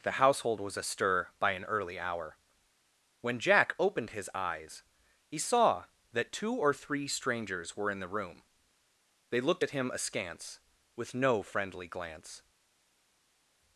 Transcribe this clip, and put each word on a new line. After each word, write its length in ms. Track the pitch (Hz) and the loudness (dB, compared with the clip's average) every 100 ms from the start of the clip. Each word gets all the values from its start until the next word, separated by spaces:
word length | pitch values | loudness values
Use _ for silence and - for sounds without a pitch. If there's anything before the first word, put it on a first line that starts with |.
The 80 | 101 | -2
household 500 | 101 135 139 123 104 | 6 6 6 0 -2
was 180 | 101 98 | -4 -4
astir 520 | - - 101 92 87 _ | -6 2 4 4 0 _
by 120 | 101 | 0
an 120 | 92 104 | 0 -2
early 340 | 107 90 90 | -2 -2 -4
hour. 380 | 90 87 78 - _ _ _ _ _ _ _ _ | -4 -4 -6 -14 _ _ _ _ _ _ _ _
When 180 | 117 120 | -4 -2
Jack 360 | 131 196 - - | 4 6 6 2
opened 320 | 185 196 110 | 0 0 -4
his 200 | 107 92 | -8 -6
eyes, 500 | 95 90 80 78 - _ _ _ _ _ | -4 -4 -4 -10 -18 _ _ _ _ _
he 80 | 156 | -6
saw 460 | - 240 208 90 - _ _ | 2 6 6 4 -6 _ _
that 200 | 117 117 | -2 -2
two 220 | - 214 | -4 -2
or 180 | 247 147 | 4 2
three 360 | 135 - 143 143 | 2 -4 -4 -2
strangers 680 | - 131 117 104 92 82 - | -2 -2 -2 -2 -6 -6 -2
were 140 | 104 | -2
in 100 | 98 | -2
the 80 | 90 | -4
room. 360 | 104 92 76 _ _ _ _ _ _ _ _ _ | -4 -6 -10 _ _ _ _ _ _ _ _ _
They 100 | 120 | 0
looked 240 | 135 180 | 2 0
at 100 | 139 | 0
him 200 | 143 123 | 0 -2
askance, 680 | 107 - 123 90 82 - - _ _ _ | -4 -4 -4 -6 -10 -14 -16 _ _ _
with 180 | - 117 | -10 -6
no 280 | 127 131 110 | 0 4 2
friendly 460 | 90 107 98 90 87 | 0 -4 -4 -6 -8
glance. 560 | 92 85 78 - - _ _ _ _ _ _ _ _ _ _ _ _ _ | -6 -8 -10 -14 -18 _ _ _ _ _ _ _ _ _ _ _ _ _